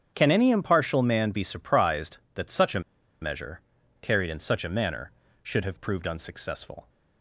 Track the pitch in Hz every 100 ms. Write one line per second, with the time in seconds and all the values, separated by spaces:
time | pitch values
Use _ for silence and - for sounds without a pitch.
0 | _ - 147 185 254 220 - 165 - 139
1 | 123 113 107 101 95 87 - 135 87 76
2 | 82 - _ - - - 185 95 - _
3 | _ _ 78 69 64 - _ _ _ _
4 | - 104 90 78 - 113 85 101 98 62
5 | 64 _ _ _ - 113 95 90 - 95
6 | 82 82 - - - 73 - - _ _
7 | _ _